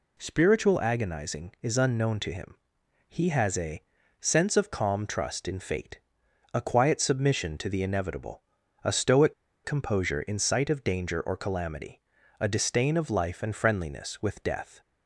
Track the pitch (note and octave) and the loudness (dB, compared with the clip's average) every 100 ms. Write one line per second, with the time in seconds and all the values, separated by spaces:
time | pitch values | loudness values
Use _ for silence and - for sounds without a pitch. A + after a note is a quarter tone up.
0 | _ _ - - F3 A3 G3+ F3+ A2+ A#2+ | _ _ -6 2 4 6 4 2 0 0
1 | G2 D#2 D2+ D2+ F2 _ B2 A2+ C3 A#2 | -2 -4 -8 -8 -12 _ -2 2 2 2
2 | A2+ G#2+ - F#2 - - _ _ _ _ | 0 -2 -4 -8 -12 -18 _ _ _ _
3 | _ - F3 C#3+ G#2 F#2 E2 D#2 _ _ | _ -2 0 2 0 0 -4 -8 _ _
4 | _ _ - D#3 G3 G#3+ G3 - G#2+ G2+ | _ _ 0 2 4 2 0 -2 0 0
5 | G#2 - B1 - - F#2 - D#2 - - | -2 -4 -4 -6 -6 -8 -6 -6 -6 -20
6 | _ _ _ _ _ B2 - A#2+ C#3 D#3 | _ _ _ _ _ -6 2 4 4 2
7 | - C3+ C#3 C3 E2 D#2 G2+ F#2+ F#2+ G2 | 0 2 2 2 -4 -4 -4 -2 0 0
8 | F#2 C2+ B1 - _ _ _ _ - F#2+ | -2 -6 -10 -14 _ _ _ _ -2 0
9 | - C3 D3+ - _ _ - D3 - G2+ | 4 6 6 2 _ _ -4 -4 0 0
10 | F2 D2 - G#2 - A2+ C#3+ D3 - F#2 | 0 -2 -2 -2 0 0 0 0 0 -2
11 | F2 E2+ - F#2+ G#2 F#2 E2+ D2 - - | -2 -4 -2 -4 -2 -2 -4 -6 -12 -16
12 | _ _ _ _ A2 G#2 - A#2+ C3+ E3 | _ _ _ _ 0 0 0 0 2 0
13 | D#3+ G2+ F2 - - G#2 A2+ G#2 D#2+ C2 | 0 0 0 -4 -6 0 2 2 -4 -8
14 | - - G#2 - - - - - _ _ | -12 -4 -4 -2 -4 -4 -8 -20 _ _